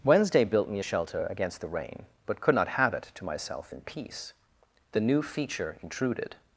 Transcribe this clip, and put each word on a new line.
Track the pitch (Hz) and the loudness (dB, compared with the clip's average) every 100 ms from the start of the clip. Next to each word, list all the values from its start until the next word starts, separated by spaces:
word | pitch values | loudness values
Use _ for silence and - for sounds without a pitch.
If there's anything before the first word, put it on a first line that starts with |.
Wednesday | 131 175 202 147 | 8 6 6 4
Built | 107 107 - | 6 2 2
me | 101 | -4
a | |
shelter | 95 95 82 90 - | 0 -2 -2 -4 -4
against | 101 92 - | -2 -4 -4
the | 80 | -6
rain, | 82 67 - - _ | -6 -6 -12 -18 _
but | - - | -6 0
could | - | 2
not | 123 90 | 4 2
have | - 127 | 2 2
it | 95 - | 0 -8
to | - | -10
myself | 92 76 - 67 - | -8 -6 -6 -10 -10
in | 67 | -16
peace. | - 160 - - - _ _ _ _ _ _ | -12 -12 -12 -12 -14 _ _ _ _ _ _
The | 107 | 0
new | 113 143 | 4 2
feature | 143 - 139 - 80 80 | 0 -6 -6 -4 -6 -8
intruded. | 82 - 127 - - - _ | -12 -2 -2 0 -6 -12 _